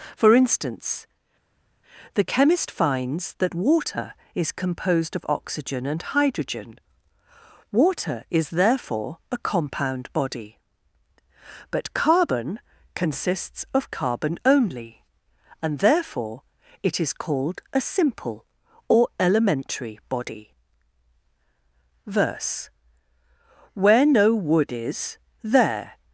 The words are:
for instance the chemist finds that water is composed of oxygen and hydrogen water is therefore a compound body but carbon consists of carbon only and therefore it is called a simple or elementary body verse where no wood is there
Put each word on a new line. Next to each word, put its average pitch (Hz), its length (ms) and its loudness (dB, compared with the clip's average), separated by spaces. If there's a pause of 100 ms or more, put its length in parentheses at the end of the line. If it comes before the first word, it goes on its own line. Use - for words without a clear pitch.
(140)
for 220 200 6
instance - 720 0 (1080)
the 196 100 2
chemist 294 460 2
finds 135 680 -2
that 175 160 -2
water 180 600 0 (200)
is 165 180 -2
composed 175 640 -2
of - 120 -6
oxygen 135 580 -4
and 156 140 -2
hydrogen 131 800 -2 (960)
water 208 580 0
is 160 200 0
therefore 165 680 0 (120)
a 247 60 -2
compound 135 760 -4
body 127 460 -4 (1120)
but - 220 -4
carbon 208 680 0 (360)
consists - 680 -4 (100)
of 269 160 -2
carbon 151 540 -4
only 160 600 0 (560)
and 151 180 -2
therefore 151 640 0 (400)
it - 180 -2
is 151 120 0
called 147 480 -4 (120)
a 269 80 2
simple - 640 -2 (420)
or 226 200 4 (120)
elementary 175 800 0 (100)
body 120 440 -6 (1500)
verse - 640 -4 (1040)
where 214 320 6
no 226 300 6
wood 165 360 2
is 120 460 -6 (240)
there 180 540 0 (180)